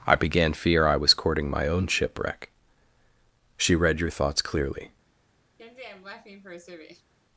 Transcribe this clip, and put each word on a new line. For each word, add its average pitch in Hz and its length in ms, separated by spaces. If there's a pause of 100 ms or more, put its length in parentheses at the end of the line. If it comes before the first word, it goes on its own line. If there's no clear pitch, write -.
I - 80
began 80 380
fear 82 340
I 73 100
was 73 180
courting 73 360
my 71 180
own 87 200
shipwreck. - 600 (1080)
She - 180
read 80 240
your 82 100
thoughts 71 320
clearly. - 500 (2500)